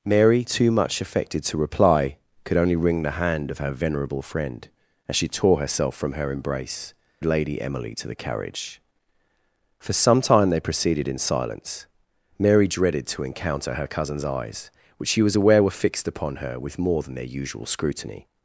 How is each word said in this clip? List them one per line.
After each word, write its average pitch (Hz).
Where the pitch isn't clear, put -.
Mary, 110
too 117
much 104
affected -
to -
reply, 76
could -
only 87
wring 85
the 73
hand 80
of 76
her 71
venerable 69
friend, 67
as -
she 82
tore 90
herself 71
from 71
her 71
embrace, 67
Lady 78
Emily 62
to -
the 57
carriage. -
For -
some 120
time 107
they 82
proceeded 78
in 67
silence. 58
Mary 104
dreaded 87
to -
encounter 69
her 71
cousin's 73
eyes, 64
which -
she 110
was 104
aware 107
were 98
fixed -
upon 73
her 64
with 69
more 87
than 65
their 64
usual 65
scrutiny. -